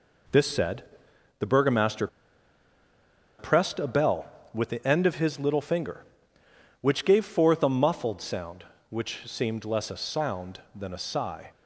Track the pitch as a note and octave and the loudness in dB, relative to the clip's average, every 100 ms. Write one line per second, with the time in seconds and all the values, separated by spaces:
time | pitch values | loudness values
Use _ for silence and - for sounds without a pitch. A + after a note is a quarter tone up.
0 | _ _ _ C3+ C#3+ - E2+ G#2 - - | _ _ _ 2 2 0 -2 -2 -12 -20
1 | _ _ _ _ G2+ C3+ C#3 A#2 G#2+ - | _ _ _ _ 2 4 4 2 2 0
2 | G#2 _ _ _ _ _ _ _ _ _ | -6 _ _ _ _ _ _ _ _ _
3 | _ _ _ _ - D#3+ - - C#3+ C#3+ | _ _ _ _ 2 2 2 -4 -2 2
4 | D3 F2 - - - A2 A2+ A#2 C3+ D#3 | 2 0 -6 -20 -10 -4 -4 -2 2 2
5 | F3+ C#3+ D#3+ D3 C#3+ D3 - E3+ D3 - | 2 0 -2 0 -2 -2 -2 -4 -4 -10
6 | - _ _ _ _ _ _ _ C3+ C#3 | -16 _ _ _ _ _ _ _ 0 2
7 | - G3+ G#3 - D#3+ D#3+ C#3+ C3 D3 E3+ | 4 4 4 4 4 6 2 4 2 0
8 | A#2 F#2+ - G2 E2+ F2+ - _ _ A2+ | -4 -6 -6 -6 -8 -14 -20 _ _ -6
9 | A2+ - B2 - A#2 A2 G#2+ A2 - F#2+ | -6 -8 -12 -4 -2 -2 -2 -4 -4 -8
10 | - D#3 D3 F#2 F2+ F#2 - G#2 F#2+ F2+ | -6 -4 -4 -4 -8 -14 -18 -12 -10 -8
11 | - D3 A2 E2 E2 _ | -6 -4 -6 -8 -14 _